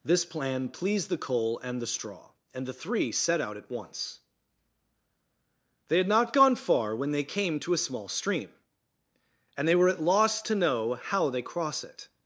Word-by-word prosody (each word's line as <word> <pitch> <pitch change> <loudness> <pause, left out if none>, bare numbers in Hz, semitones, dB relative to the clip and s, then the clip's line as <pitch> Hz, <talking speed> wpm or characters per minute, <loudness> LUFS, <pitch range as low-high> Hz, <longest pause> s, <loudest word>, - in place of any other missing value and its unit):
This 175 +1 +3
plan 135 -6 -3
pleased 195 +1 -2
the - - 0
coal 115 -3 -1
and 125 -1 -4
the 120 - -5
straw, - - -6 0.2
and 130 0 -5
the 130 - -6
three 220 - -2
set 170 0 +2
out 105 -7 -4
at 105 - -16
once. 105 -10 -7 1.7
They 165 - +3
had 185 0 +3
not 230 +3 +3
gone 270 -2 +7
far 110 - +1
when 140 +5 -2
they 145 0 0
came 170 0 -1
to 175 - -1
a - - +1
small 130 -11 -2
stream, - - -2 1.1
and 140 +3 0
they 170 - +6
were 180 +1 +6
at 185 -3 -1
loss 215 +6 +4
to 220 - 0
know 125 - +1
how 195 +6 0
they 125 -1 -2
cross 155 +2 -4
it. - - -15
155 Hz, 185 wpm, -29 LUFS, 125-185 Hz, 1.7 s, gone